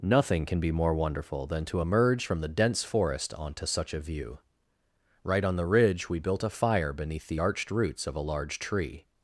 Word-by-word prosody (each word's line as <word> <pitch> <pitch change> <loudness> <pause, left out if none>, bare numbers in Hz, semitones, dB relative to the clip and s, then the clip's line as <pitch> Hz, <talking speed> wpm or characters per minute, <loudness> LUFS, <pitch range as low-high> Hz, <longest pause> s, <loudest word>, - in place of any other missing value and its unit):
Nothing 100 - +4
can 90 +1 -1
be 85 0 0
more 80 0 +2
wonderful 75 -3 -3
than 80 +2 -3
to 90 +1 -2
emerge 120 +8 +4
from 95 -9 -2
the 75 - -4
dense 110 +9 +3
forest - - 0
onto 75 -1 -8
such - - -1
a - - -3
view! 75 -1 -8 0.9
Right 95 +1 +2
on 95 -2 +1
the 85 - 0
ridge 100 -2 +5
we 85 -1 -2
built 95 +5 -2
a 110 - 0
fire 100 -11 +1
beneath 75 +2 -7
the 80 0 -3
arched 95 +3 0
roots 110 0 -1
of - - -6
a 75 0 -4
large 75 -1 -4
tree. - - -4
85 Hz, 210 wpm, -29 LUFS, 80-100 Hz, 0.9 s, ridge